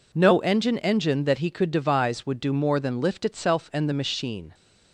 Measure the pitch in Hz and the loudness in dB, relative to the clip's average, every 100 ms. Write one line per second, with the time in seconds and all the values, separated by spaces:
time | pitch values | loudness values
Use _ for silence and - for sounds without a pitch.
0 | _ 156 185 185 175 214 220 233 185 220 | _ 4 4 6 2 0 0 -2 0 0
1 | 156 139 143 135 165 - 180 156 143 139 | 0 0 0 0 -2 -2 -2 0 0 2
2 | 120 120 - 127 139 139 147 143 135 123 | 0 -2 -6 -4 -2 0 2 0 0 -2
3 | 160 - 214 - 180 165 - 147 151 139 | -2 -2 -6 -2 0 0 -2 -4 -2 -2
4 | 135 - 131 104 80 - _ _ _ | -4 -6 -6 -8 -12 -20 _ _ _